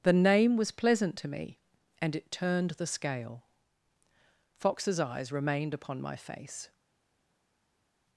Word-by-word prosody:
The 180 -1 +7
name 200 +6 +7
was 215 -2 +1
pleasant 225 -8 +3
to - - -7
me, 80 - -9 0.4
and 160 -2 -1
it - - -8
turned 180 -1 0
the 170 +2 -6
scale. 120 -5 -5 1.1
Fox's 195 -1 0
eyes 130 -4 -3
remained 145 +1 -1
upon 140 -2 -9
my 70 -1 -7
face. - - -12
160 Hz, 125 wpm, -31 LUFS, 140-195 Hz, 1.1 s, The